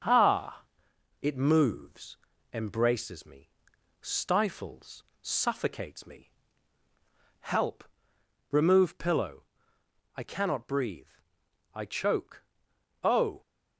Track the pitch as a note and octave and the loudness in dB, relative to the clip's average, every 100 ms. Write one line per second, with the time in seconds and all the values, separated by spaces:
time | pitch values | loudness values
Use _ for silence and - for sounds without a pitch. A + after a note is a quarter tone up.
0 | - A#3+ F#3+ G2+ - - _ _ _ _ | 4 6 6 4 -4 -16 _ _ _ _
1 | _ _ D3 C3+ C#3 D#3+ C3+ - D2 - | _ _ -4 0 4 4 4 0 -12 -18
2 | - - _ _ _ A#2 A2 A2 A#2+ A#2+ | -20 -20 _ _ _ -8 -6 2 2 2
3 | - E2+ - C#2 _ _ _ _ _ _ | -6 -14 -16 -20 _ _ _ _ _ _
4 | - - - F#3 G#3+ - F2 B1+ - - | -8 -8 0 0 0 -4 -12 -12 -20 -20
5 | _ _ - - - - C#3+ - E2 - | _ _ -8 -4 -2 -2 -6 -4 -10 -10
6 | - D2 - _ _ _ _ _ _ _ | -18 -18 -20 _ _ _ _ _ _ _
7 | _ _ _ _ - A3 D3+ - - _ | _ _ _ _ -4 -2 -2 -8 -20 _
8 | _ _ _ _ _ D3 D#3+ F#3+ F3+ - | _ _ _ _ _ 2 6 4 4 0
9 | F3 D#3 F2 C2+ _ _ _ _ _ _ | -2 0 -2 -8 _ _ _ _ _ _
10 | _ - - - G3 C3 - C#3 A#2+ D#2 | _ -14 -10 -4 -2 -2 -2 -4 -4 -6
11 | C2 _ _ _ _ _ _ A2 G#2+ - | -16 _ _ _ _ _ _ -10 -8 -2
12 | G3+ F#3 - - _ _ _ _ _ _ | 0 0 -4 -20 _ _ _ _ _ _
13 | F#3+ A#3+ B2+ D2+ _ _ _ | 0 2 0 -4 _ _ _